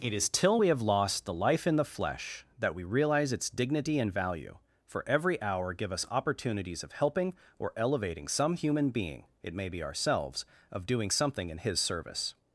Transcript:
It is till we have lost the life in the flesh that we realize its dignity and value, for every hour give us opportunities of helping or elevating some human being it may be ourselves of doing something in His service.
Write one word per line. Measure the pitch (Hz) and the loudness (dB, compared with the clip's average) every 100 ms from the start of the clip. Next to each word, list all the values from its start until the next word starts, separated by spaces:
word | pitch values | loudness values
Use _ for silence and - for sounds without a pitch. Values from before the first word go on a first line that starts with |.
It | 123 | 0
is | 104 - | 0 0
till | - 185 226 | 4 4 6
we | 196 | 6
have | 139 | 4
lost | 107 101 98 - | 4 4 4 0
the | - | -4
life | 85 107 160 175 | 0 2 4 4
in | |
the | 156 | 2
flesh | 143 - 82 65 - - - - | 0 -2 -4 -4 -10 -12 -16 -4
that | 107 | -4
we | 82 | -2
realize | 87 120 151 147 147 | 0 2 4 4 2
its | 120 - | -2 -2
dignity | 110 127 151 151 151 | -2 0 0 2 2
and | 107 | 2
value, | 95 92 85 50 - _ _ _ | 0 -2 -2 -8 -16 _ _ _
for | - - | -6 2
every | 143 180 175 | 2 2 0
hour | 104 95 92 | -2 -2 -2
give | 90 104 | -4 -4
us | 90 - | -4 -2
opportunities | 127 151 135 127 101 90 82 | 0 0 -2 -2 -2 -4 -8
of | - | -10
helping | - 147 185 185 180 - _ | 0 0 2 -2 -4 -20 _
or | 101 | -6
elevating | - 117 143 98 78 73 | 0 0 2 -2 -4 -4
some | - 147 | 0 0
human | 175 151 147 139 | 2 2 2 2
being | 120 87 64 - _ | 0 -2 -6 -14 _
it | 90 | -8
may | 87 92 | -4 -4
be | 87 | -4
ourselves | 76 78 151 113 69 - - - _ | -6 -2 0 0 -2 -6 -12 -20 _
of | 101 90 | -10 -2
doing | 123 101 | -2 0
something | - 147 117 87 | 0 0 -2 -6
in | 80 | -4
His | 110 87 | -2 -2
service. | - 87 - - - - _ | -2 -4 -6 -6 -8 -8 _